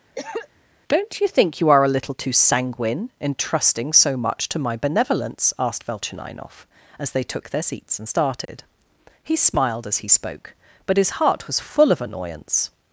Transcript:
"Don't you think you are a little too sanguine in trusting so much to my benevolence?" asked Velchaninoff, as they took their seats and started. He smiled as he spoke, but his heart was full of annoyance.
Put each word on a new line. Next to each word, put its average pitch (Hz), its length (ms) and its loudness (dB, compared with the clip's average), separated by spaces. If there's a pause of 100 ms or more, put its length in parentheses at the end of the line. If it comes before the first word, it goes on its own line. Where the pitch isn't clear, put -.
(880)
"Don't 392 320 0
you 403 60 4
think 190 340 2
you 160 80 4
are 139 160 8
a 139 40 4
little 135 260 -2
too - 180 -6
sanguine 127 760 0 (100)
in 143 140 0
trusting - 580 -2
so 139 240 4
much 113 340 -2
to 160 100 -2
my 120 160 -2
benevolence?" 143 840 0
asked 120 260 -2
Velchaninoff, - 800 -10 (360)
as 143 100 -4
they 131 140 0
took - 260 -8
their 151 140 -2
seats - 380 -6
and 107 100 -10
started. - 580 -4 (580)
He 320 140 -2
smiled 120 500 0
as 107 120 -4
he 104 100 -8
spoke, - 480 -2 (320)
but 226 100 4
his 196 220 4
heart - 300 2
was 135 100 -2
full - 320 4
of 156 100 2
annoyance. 92 720 -4 (220)